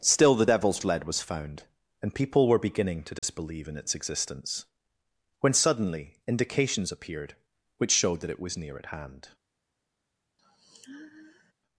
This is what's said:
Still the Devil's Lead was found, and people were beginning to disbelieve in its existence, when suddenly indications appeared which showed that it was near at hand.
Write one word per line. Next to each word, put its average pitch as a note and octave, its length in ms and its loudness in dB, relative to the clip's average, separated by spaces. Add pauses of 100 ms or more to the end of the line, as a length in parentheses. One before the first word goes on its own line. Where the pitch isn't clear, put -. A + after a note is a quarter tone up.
Still D3 300 8
the A2 140 6
Devil's G#2 400 2
Lead E2+ 180 0
was D#2+ 180 -4
found, D2 440 -8 (360)
and G#2 140 -6
people C3+ 320 4
were A#2+ 100 6
beginning F#2 460 -2
to - 120 -12
disbelieve D#2+ 520 -8
in D2+ 80 -10
its - 200 -6
existence, - 720 -8 (760)
when C3+ 120 4
suddenly F#2 640 0 (100)
indications A#2+ 680 -2
appeared D2+ 440 -10 (440)
which B2 120 0
showed F2 300 2
that E2 80 -6
it - 100 -8
was F2+ 180 -8
near D2 200 -12
at - 100 -14
hand. C#2 420 -14 (2500)